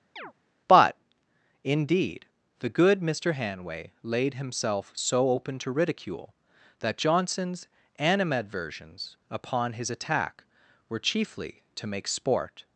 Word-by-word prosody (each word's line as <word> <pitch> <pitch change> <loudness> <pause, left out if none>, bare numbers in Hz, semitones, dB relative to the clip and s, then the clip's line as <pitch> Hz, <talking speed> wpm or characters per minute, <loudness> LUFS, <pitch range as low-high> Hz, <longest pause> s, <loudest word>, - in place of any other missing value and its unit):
But, - - +10 0.7
indeed, 150 +6 0 0.3
the - - -3
good 190 +3 +5
Mister 165 +1 -1
Hanway 90 - -7
laid 120 +4 -1
himself 125 -6 -3
so 130 +1 +2
open 130 +2 -2
to 130 - -6
ridicule, 155 +3 -3 0.5
that - - -2
Johnson's 180 +2 0 0.3
animadversions 115 - -2
upon 120 -2 -3
his 120 +1 -5
attack 120 -1 -3 0.4
were 115 - -6
chiefly 220 - -3
to - - -7
make 100 -1 -7
sport. - - -2
130 Hz, 110 wpm, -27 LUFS, 115-165 Hz, 0.7 s, But